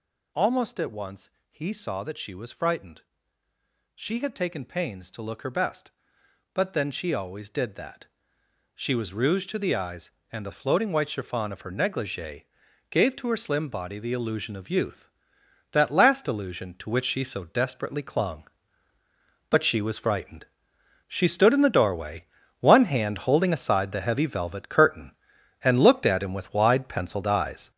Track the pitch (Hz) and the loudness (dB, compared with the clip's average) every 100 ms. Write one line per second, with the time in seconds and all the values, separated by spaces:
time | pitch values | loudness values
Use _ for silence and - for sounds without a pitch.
0 | _ _ _ 156 208 254 233 - 156 104 | _ _ _ 0 0 2 -2 -4 -6 -6
1 | 98 98 - _ _ _ 165 214 - 95 | -8 -10 -18 _ _ _ -8 -6 -6 -6
2 | 113 151 - 92 117 - 165 170 113 78 | -6 -8 -10 -10 -12 -2 -2 -2 -8 -20
3 | _ _ _ _ _ _ _ _ _ _ | _ _ _ _ _ _ _ _ _ _
4 | - 233 269 - 175 151 127 180 160 95 | -8 -4 -4 -2 -4 -4 -6 -6 -6 -8
5 | 90 - 110 113 131 131 123 - - _ | -14 -10 -8 -6 -6 -2 -2 -4 -20 _
6 | _ _ _ _ _ - 190 160 143 135 | _ _ _ _ _ -2 0 0 -2 -2
7 | 180 127 92 98 101 - 117 98 76 - | -2 -2 -4 -10 -6 -4 -4 -6 -14 -16
8 | - _ _ _ _ _ _ - - 123 | -20 _ _ _ _ _ _ -10 -2 -2
9 | 95 95 135 190 - 214 190 113 90 87 | -2 0 0 0 -2 -4 -2 -2 -2 -8
10 | - _ _ 113 98 - 135 175 214 156 | -14 _ _ -10 -10 -6 0 0 2 -2
11 | 147 - - 120 104 98 92 95 196 131 | -2 -6 -4 -4 -4 -6 -8 -2 -2 -2
12 | 101 - 80 73 _ _ _ _ _ 151 | -6 -6 -8 -12 _ _ _ _ _ 2
13 | 247 262 240 226 - 147 151 101 90 101 | 2 2 -4 -4 -2 -2 -2 -6 -6 -6
14 | 117 123 113 110 - 101 95 185 85 - | -4 -2 -2 -4 -6 -10 -2 -2 -2 -6
15 | - _ _ _ _ _ _ 147 147 147 | -20 _ _ _ _ _ _ 2 2 6
16 | 247 262 - 107 95 87 92 90 - 120 | 6 4 -4 -4 -4 -8 -10 -10 -2 -2
17 | - 135 131 101 82 - 127 - - 139 | 0 -4 -4 -6 -4 -2 -2 -2 -6 -6
18 | - - 98 78 - _ _ _ _ _ | -4 -2 -2 -6 -16 _ _ _ _ _
19 | _ _ _ _ _ - - 113 104 107 | _ _ _ _ _ 0 2 0 -2 -2
20 | 113 101 - 80 - _ _ _ _ _ | 0 -2 -4 -18 -18 _ _ _ _ _
21 | _ - 175 - 202 277 285 151 107 85 | _ 0 0 6 6 6 4 4 4 0
22 | 76 80 _ _ _ _ 127 240 202 131 | -8 -10 _ _ _ _ 8 8 8 2
23 | 104 104 - 147 185 165 - 98 98 98 | 0 -2 2 4 4 0 2 2 2 -2
24 | 120 117 156 95 87 98 - - 156 - | -2 0 -2 -2 -4 -6 0 6 6 4
25 | 67 _ _ _ _ _ 131 123 190 262 | -18 _ _ _ _ _ 2 8 8 8
26 | 113 92 95 95 - 104 110 131 131 - | 2 2 -2 -6 -4 2 4 4 0 -6
27 | 90 101 98 104 73 73 - | -4 -4 0 0 0 -8 -14